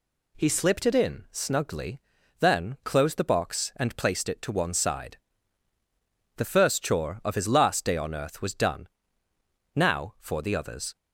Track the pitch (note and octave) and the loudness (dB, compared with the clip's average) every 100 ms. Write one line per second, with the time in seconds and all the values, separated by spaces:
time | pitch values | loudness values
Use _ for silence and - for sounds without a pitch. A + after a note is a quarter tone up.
0 | _ _ _ - D#3 - E3+ G3 A#3+ C4 | _ _ _ -2 0 2 2 2 2 2
1 | C3 C2+ - - - C3+ C#3+ D#2 C2+ C3+ | 0 -4 -12 -10 -2 -2 -2 -6 -6 -10
2 | _ _ _ _ F3 F2 F#2 C3+ - C#3 | _ _ _ _ 2 2 -2 -8 0 4
3 | D3+ - F3 F#2 F2 - - - A#2+ - | 4 0 2 2 0 -6 -6 -4 -4 0
4 | A2 F#2 - F#2 - G2+ F2 F2 - C2+ | -2 -2 -4 -6 -4 -2 0 0 -2 -2
5 | B1+ - _ _ _ _ _ _ _ _ | -10 -18 _ _ _ _ _ _ _ _
6 | _ _ _ - A2+ F#3 F3 - - F#2 | _ _ _ -8 2 4 4 2 0 0
7 | D#2 G2 - G#2 F#2+ C#3 A#2 - - E2+ | 0 -4 -4 -2 2 4 4 2 0 -2
8 | D#2 D#2 D2 - G2 - G#2 C#2 - _ | -2 -6 -10 -8 -8 0 0 0 -14 _
9 | _ _ _ _ _ _ _ - E3+ D2 | _ _ _ _ _ _ _ 0 0 0
10 | F2 _ - D#2+ E2+ F#2+ - A#1+ - - | -6 _ -6 -4 -2 -4 -4 -10 -12 -12
11 | _ | _